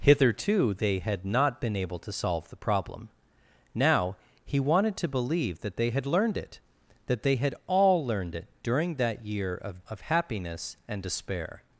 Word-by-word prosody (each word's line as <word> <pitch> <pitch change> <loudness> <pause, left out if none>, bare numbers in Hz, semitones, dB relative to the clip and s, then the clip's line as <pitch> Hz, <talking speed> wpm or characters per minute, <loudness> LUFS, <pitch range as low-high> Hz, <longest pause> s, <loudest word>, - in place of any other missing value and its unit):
Hitherto 140 - +5
they 100 0 +1
had 100 -1 -3
not 125 +7 +2
been 115 -5 -1
able 90 -2 -3
to - - -9
solve - - -2
the - - -14
problem. - - -2 0.7
Now 90 +1 +3 0.3
he 140 - 0
wanted 185 +9 +3
to 170 - -1
believe 130 - -1
that 105 -3 -6
they 115 0 +1
had 135 +2 -1
learned 200 +8 +2
it, - - -9 0.5
that 125 -4 -1
they 135 -1 +3
had 135 +1 0
all 185 -4 +5
learned 100 -8 -2
it 85 +1 -8
during 155 +8 +1
that 120 -4 -1
year 100 -3 -3
of 90 -1 -10
of 110 - -10
happiness 110 - -2
and 100 -2 -6
despair. 90 -2 -5
120 Hz, 175 wpm, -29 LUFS, 95-145 Hz, 0.7 s, Hitherto